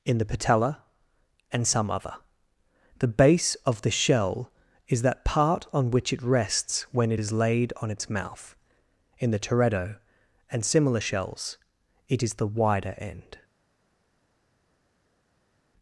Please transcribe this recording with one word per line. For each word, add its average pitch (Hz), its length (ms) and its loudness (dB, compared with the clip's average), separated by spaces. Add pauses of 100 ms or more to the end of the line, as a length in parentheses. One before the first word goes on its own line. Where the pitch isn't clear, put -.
In 123 140 2
the 110 80 2
Patella, 117 560 2 (680)
and 120 160 0
some 107 240 0
other, - 240 -6 (840)
the 131 80 2
base 143 480 4 (100)
of 123 160 -2
the 110 100 0
shell 113 600 0 (360)
is 117 160 0
that 127 200 0
part 156 480 0
on 131 200 0
which 123 200 0
it 123 100 -4
rests 120 720 -2
when 117 200 2
it 110 100 0
is 107 140 -4
laid 117 480 0
on 110 100 -4
its - 180 -8
mouth; - 460 -8 (640)
in 123 120 0
the 104 80 0
Teredo, 107 580 0 (540)
and 117 140 -4
similar 139 360 2
shells, - 580 -6 (520)
it 127 140 0
is 110 120 -2
the 110 120 -2
wider 104 520 0
end. 95 400 -14 (2500)